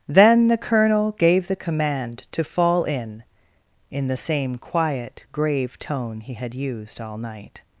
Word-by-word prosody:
Then 225 +9 +8
the 235 0 +4
Colonel 215 -2 +2
gave 175 +2 +4
the 190 - -1
command 150 -9 -3
to 165 - -1
fall 175 +2 +2
in 115 -6 -5 0.7
in 140 -1 -4
the 130 0 -2
same 135 -4 0
quiet, 145 -3 -3
grave 145 -5 -2
tone 120 -6 -6
he 125 +4 -10
had 120 +1 -8
used 120 -5 -6
all 110 -1 -9
night. 110 -2 -11
140 Hz, 155 wpm, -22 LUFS, 120-175 Hz, 0.7 s, Then